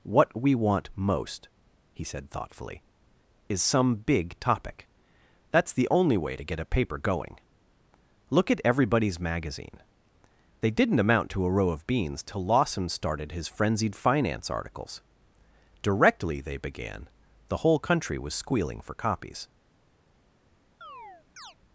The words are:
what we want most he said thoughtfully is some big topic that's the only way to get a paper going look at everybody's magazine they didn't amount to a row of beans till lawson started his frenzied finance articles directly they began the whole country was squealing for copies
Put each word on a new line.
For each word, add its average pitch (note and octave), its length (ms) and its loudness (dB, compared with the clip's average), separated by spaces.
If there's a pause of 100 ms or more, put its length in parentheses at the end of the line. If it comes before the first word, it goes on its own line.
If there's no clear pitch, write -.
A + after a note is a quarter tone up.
what A2+ 380 0
we C#3 140 4
want G#2 400 2
most F#2+ 540 -2 (440)
he - 100 -10
said C#2 240 -10
thoughtfully - 540 -12 (680)
is F#2+ 140 -2
some B2+ 360 4
big G#2 420 0
topic - 500 -4 (640)
that's E3+ 200 2
the B2+ 200 2
only D#3+ 260 4
way C#2 180 -2
to C#2+ 80 -10
get D#2 160 -4
a D#2+ 60 -6
paper A#2+ 320 0
going F2 420 -4 (920)
look E3+ 180 4
at B3+ 160 2
everybody's A2+ 540 4
magazine E2 640 -6 (760)
they A2 100 2
didn't A3 280 4
amount G#2 320 4
to F#2+ 140 0
a F2+ 60 2
row F#2+ 180 4
of D#2 160 -4
beans F2 380 -2
till G2 200 -8
lawson G2+ 460 2
started D#2 420 -4
his E2 160 -8
frenzied G#2+ 480 0
finance A#2+ 540 0
articles - 540 -8 (800)
directly G2+ 580 2
they C#2 160 -8
began B1 500 -10 (420)
the F#2+ 80 -2
whole D#3+ 220 4
country E3 380 -2
was C2 160 -6
squealing D2 480 -2
for - 140 -14
copies - 540 -6 (2250)